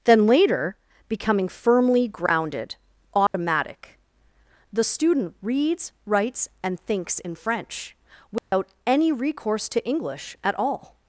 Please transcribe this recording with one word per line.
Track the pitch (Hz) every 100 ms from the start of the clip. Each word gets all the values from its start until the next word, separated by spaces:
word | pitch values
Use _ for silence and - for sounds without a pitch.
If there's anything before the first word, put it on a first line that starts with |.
Then | - 226
later, | 214 269 330 147 156 - _ _ _
becoming | 220 - 208 180
firmly | - 233 247 247 247 240
grounded, | - 175 165 160 139 113 - _ _ _
automatic, | 202 196 180 170 156 - - - _ _ _ _ _ _ _ _
the | 208
student | 220 - 320 285 175 _
reads, | 196 269 302 330 - _ -
writes, | 208 202 - - _
and | 185 180
thinks | - 202 170 -
in | 175 165
French, | - 233 - - - _ _ - _
without | 214 _ 190 - _ -
any | 269 320
recourse | 262 277 - 220 214 -
to | - -
English | - 151 139 - -
at | 196 -
all. | 254 - - _